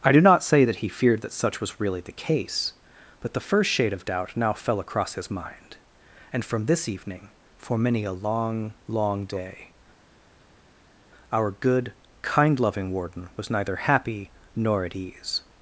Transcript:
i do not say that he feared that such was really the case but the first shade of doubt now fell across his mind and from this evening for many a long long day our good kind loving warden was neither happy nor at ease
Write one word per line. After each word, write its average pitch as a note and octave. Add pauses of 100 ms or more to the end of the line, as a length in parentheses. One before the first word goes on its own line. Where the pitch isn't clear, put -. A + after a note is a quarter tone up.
i C#3
do D3
not F#3
say C#3+
that A2+
he A2
feared A2+
that -
such -
was -
really F#2+
the -
case - (460)
but -
the -
first G3+
shade A2
of F#2
doubt F#2
now A#2
fell G#2
across -
his -
mind - (540)
and B2
from A2
this D#3+
evening G2 (260)
for -
many A2+
a G2
long A2 (120)
long G#2
day F#2+ (1600)
our A2
good B2 (280)
kind D3
loving G2
warden F2+
was -
neither G2+
happy A#2 (240)
nor A2
at F2
ease - (200)